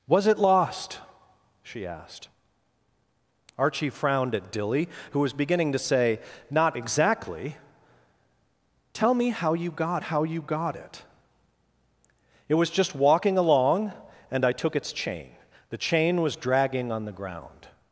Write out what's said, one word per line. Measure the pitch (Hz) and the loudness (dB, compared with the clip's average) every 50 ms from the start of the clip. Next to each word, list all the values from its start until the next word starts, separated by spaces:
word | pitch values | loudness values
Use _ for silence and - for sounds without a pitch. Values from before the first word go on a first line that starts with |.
| _ | _
'Was | - 156 196 196 | 4 2 4 6
it | 220 214 | 4 4
lost?' | - 202 190 190 185 165 127 - - - - - - - - - _ _ _ _ _ _ _ _ _ _ | 4 6 6 6 4 4 0 -4 -10 -12 -12 -14 -16 -16 -20 -20 _ _ _ _ _ _ _ _ _ _
she | - - 120 98 | -14 -12 -10 -8
asked. | 87 85 78 - - - - - - _ _ _ _ _ _ _ _ _ _ _ _ _ _ _ _ _ _ _ _ _ _ _ - _ | -8 -10 -12 -14 -18 -18 -18 -20 -20 _ _ _ _ _ _ _ _ _ _ _ _ _ _ _ _ _ _ _ _ _ _ _ -20 _
Archie | - 131 151 - - 156 139 | 0 0 0 0 -2 -6 -6
frowned | - - - 143 139 135 127 127 113 | -4 -2 0 0 2 2 0 0 -2
at | 101 92 95 | -4 -4 -6
Dilly, | - 107 104 104 123 143 170 175 - - - - | -6 -4 -2 0 0 -2 -2 -4 -8 -18 -18 -6
who | - 143 | -2 -2
was | 143 131 113 | -2 -2 -2
beginning | 139 147 143 180 175 165 147 | -4 -2 0 0 0 0 0
to | 135 127 | -2 -2
say, | - - 143 127 123 117 110 110 - - - - - - | 0 0 2 2 4 2 0 -2 -6 -18 -20 -20 -14 -2
'Not | 143 156 160 160 139 | 0 2 2 2 0
exactly.' | 127 117 117 - 151 156 196 220 220 - - 85 78 107 147 147 - - - _ _ _ _ _ _ _ _ _ _ _ _ _ _ _ _ _ _ _ _ _ _ _ _ _ | -4 -6 -4 0 2 2 2 2 -2 -4 -10 -10 -8 -10 -10 -12 -14 -20 -20 _ _ _ _ _ _ _ _ _ _ _ _ _ _ _ _ _ _ _ _ _ _ _ _ _
'Tell | - 220 233 247 | 0 2 2 4
me | 240 240 247 | 2 0 0
how | 220 - 175 160 165 | -2 0 0 0 0
you | 170 170 175 | 0 -2 -6
got | 156 139 160 165 180 | -4 -4 -4 -2 -2
how | 160 - - 165 151 156 | -4 -4 -2 -2 0 0
you | 165 160 165 | 0 -4 -6
got | 147 - 160 156 170 160 - | -4 -4 -4 -2 -2 -4 -6
it.' | - - - - - - _ _ _ _ _ _ _ _ _ _ _ _ _ _ _ _ _ _ _ _ _ _ _ _ _ _ _ _ - | -8 -14 -16 -18 -20 -20 _ _ _ _ _ _ _ _ _ _ _ _ _ _ _ _ _ _ _ _ _ _ _ _ _ _ _ _ 0
'It | 151 | 2
was | 165 170 160 | 2 2 2
just | - 190 185 - - | 2 0 0 0 0
walking | 135 139 143 156 175 - 202 190 | 4 6 6 6 6 4 2 2
along, | 185 180 165 151 135 127 135 160 196 220 202 175 - - - - - - _ | 4 4 6 6 6 6 4 2 2 0 -4 -8 -12 -20 -20 -20 -20 -12 _
and | 131 131 127 | -2 2 2
I | 127 | 2
took | 127 - - 160 - | 0 0 -2 -2 -2
its | 147 - - | -2 -6 -6
chain. | - - - - 92 82 69 64 60 - _ _ _ - _ _ | -10 -6 -6 -6 -6 -8 -12 -16 -20 -20 _ _ _ -20 _ _
The | 113 | -10
chain | 107 - - 170 160 160 170 180 175 | -8 -2 0 2 2 2 2 2 2
was | 165 147 120 | 0 -2 -2
dragging | - - 127 127 135 135 131 127 127 123 120 | -4 0 2 2 2 2 2 0 -4 -4 -2
on | 113 110 107 | -4 -4 -6
the | 107 | -8
ground.' | 95 92 98 92 87 82 67 - - - - - _ _ _ _ | -8 -8 -10 -8 -8 -10 -14 -16 -20 -20 -20 -20 _ _ _ _